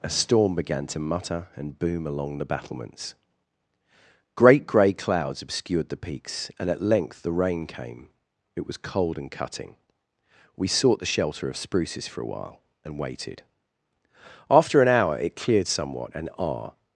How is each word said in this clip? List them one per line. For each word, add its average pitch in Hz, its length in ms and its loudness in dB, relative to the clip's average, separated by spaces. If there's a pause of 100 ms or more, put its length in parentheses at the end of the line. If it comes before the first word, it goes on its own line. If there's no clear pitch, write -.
A - 60 -6
storm 104 460 2
began 73 320 -4
to - 120 -8
mutter 82 560 -6
and 71 220 -10
boom 85 300 -2
along 71 320 -6
the 73 60 -4
battlements. - 680 -10 (1200)
Great 127 300 10
gray 98 280 6
clouds 80 500 -2
obscured 80 460 -4
the 69 80 -8
peaks, - 600 -10
and 90 140 -2
at 82 100 -2
length 98 400 0
the 85 100 -2
rain 85 360 -2
came. 60 420 -14 (460)
It - 100 -6
was - 120 -10
cold 87 420 -2
and 69 100 -10
cutting. - 460 -10 (840)
We 95 100 -2
sought - 320 4
the - 60 -10
shelter 76 440 -2
of 64 80 -10
spruces - 500 -4
for - 140 -10
a 58 40 -6
while, 50 360 -10 (220)
and 76 140 -10
waited. 64 460 -10 (1040)
After 147 320 6
an 127 60 6
hour 101 320 4
it 80 160 -2
cleared 104 320 2
somewhat, 65 480 -6
and 78 220 -6
R. 65 360 -4 (220)